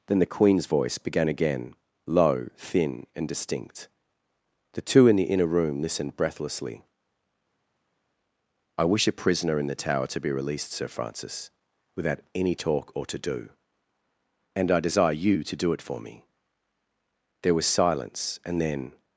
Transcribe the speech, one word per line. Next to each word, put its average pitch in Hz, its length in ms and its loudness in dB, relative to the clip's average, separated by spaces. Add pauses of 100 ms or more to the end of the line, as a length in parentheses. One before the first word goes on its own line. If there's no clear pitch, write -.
Then 101 120 4
the - 180 2
Queen's 98 280 6
voice 67 320 0
began 80 300 -2
again, 69 460 -2 (320)
low, 73 420 2 (100)
thin, 71 480 -2 (100)
and 80 120 -4
distinct. - 600 -8 (880)
The - 80 -8
two 131 260 8
in 110 80 8
the 92 140 0
inner 92 160 2
room 80 360 0
listened 73 360 -6
breathlessly. 73 680 -6 (1900)
"I 82 80 2
wish 101 220 2
a 107 40 4
prisoner 82 480 0
in 71 80 -2
the 71 160 -6
Tower 67 240 -2
to - 120 -8
be 71 120 -4
released, 69 400 -6
Sir - 160 -8
Francis; - 640 -10 (460)
without 78 240 -4 (160)
any 92 200 0
talk 73 400 -4
or 69 100 -6
to - 120 -10
do. 64 320 -8 (1040)
And 92 160 0
I 87 80 4
desire 82 440 2
you 95 200 2
to - 120 -8
do 87 180 0
it 71 80 -6
for 62 180 -8
me." 57 260 -16 (1160)
There 87 120 4
was 80 100 0
silence, 78 800 0
and 87 160 -4
then 73 380 -4 (200)